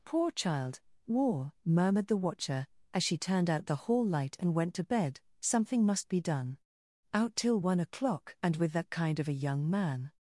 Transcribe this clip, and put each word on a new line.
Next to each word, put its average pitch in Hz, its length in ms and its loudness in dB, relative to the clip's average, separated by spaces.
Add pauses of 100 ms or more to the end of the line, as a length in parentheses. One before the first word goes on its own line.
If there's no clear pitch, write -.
Poor 330 280 0
child!" 139 500 -4 (260)
war 226 460 0 (100)
murmured 190 440 2
the 214 100 2
watcher, 147 500 -4 (260)
as 185 100 0
she 165 140 0
turned 180 320 2
out 156 160 0
the 151 100 0
hall 240 300 0
light 147 340 0
and 170 160 2
went 165 200 0
to 185 80 -4
bed," 170 360 0 (220)
something 226 440 2
must 202 240 0
be 180 120 2
done! 135 360 -2 (560)
Out 220 220 0
till 233 240 2
one 180 220 2
o'clock - 640 -4
and 170 140 2
with 160 180 0
that 170 160 -2
kind 160 300 0
of 147 80 -2
a 147 60 -2
young 143 360 -2
man 147 420 -2 (160)